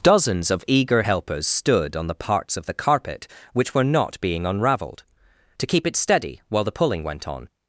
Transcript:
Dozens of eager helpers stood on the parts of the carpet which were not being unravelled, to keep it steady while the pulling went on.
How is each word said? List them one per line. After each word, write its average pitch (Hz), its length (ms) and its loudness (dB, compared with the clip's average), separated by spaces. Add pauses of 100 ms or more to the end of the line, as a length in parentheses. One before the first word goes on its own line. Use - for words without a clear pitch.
Dozens 117 460 4
of 92 180 0
eager 127 360 2
helpers 90 460 -2
stood 85 500 0
on 82 100 -4
the 82 80 -4
parts - 420 -4
of 85 100 -10
the 90 60 -6
carpet - 540 -2 (260)
which 127 220 0
were 135 80 4
not 139 380 0
being 87 260 -2
unravelled, 101 560 -2 (560)
to - 80 -2
keep 175 200 0
it - 80 -2
steady 107 540 0
while 107 160 0
the 107 80 -2
pulling 98 320 0
went 76 240 -8
on. 65 200 -10 (200)